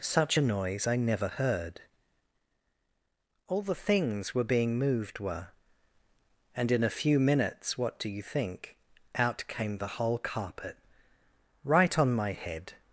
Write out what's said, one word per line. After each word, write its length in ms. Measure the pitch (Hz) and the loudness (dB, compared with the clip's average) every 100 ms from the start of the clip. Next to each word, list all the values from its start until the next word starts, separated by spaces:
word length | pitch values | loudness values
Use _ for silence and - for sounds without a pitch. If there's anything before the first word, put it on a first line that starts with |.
Such 360 | - 165 151 160 | 2 2 2 2
a 40 | |
noise 460 | 135 101 92 98 117 | 2 2 -2 -2 0
I 80 | |
never 320 | 120 117 104 98 | 0 2 0 -2
heard: 540 | - 131 95 85 - - _ _ _ _ _ _ _ _ _ _ _ _ _ _ _ _ | 0 0 0 -4 -12 -20 _ _ _ _ _ _ _ _ _ _ _ _ _ _ _ _
all 120 | 190 | -2
the 140 | 202 | -2
thing's 580 | 175 - 202 147 104 - | -2 2 2 2 -2 -2
were 120 | 127 | -2
being 340 | 117 123 117 117 | 2 2 2 2
moved; 400 | 139 120 104 - | 2 0 -2 -6
were 300 | 98 82 90 _ _ _ _ _ _ _ _ _ _ | -4 -4 -10 _ _ _ _ _ _ _ _ _ _
and 160 | - 120 | -2 2
in 140 | 120 | 2
a 40 | 113 | 2
few 300 | - 151 143 | 0 2 4
minutes, 580 | 135 143 98 - - - | 4 4 2 -4 -8 -4
what 220 | 120 - | -4 -4
do 80 | 107 | -8
you 160 | 101 | -8
think 540 | - 147 104 92 - _ _ - _ | -6 -4 -4 -8 -16 _ _ -20 _
out 280 | - 120 - - | -2 0 -2 -10
came 280 | - 107 101 | -6 -4 -4
the 100 | 98 | -6
whole 300 | - 117 117 | -2 -2 -2
carpet 600 | - 117 95 - 92 - _ _ _ _ _ _ _ _ | -4 -6 -6 -8 -14 -14 _ _ _ _ _ _ _ _
right 340 | 139 160 180 - | 2 4 4 4
on 140 | 135 | 4
my 180 | 120 104 | 4 0
head! 440 | 92 87 82 87 - _ | -4 -8 -8 -10 -20 _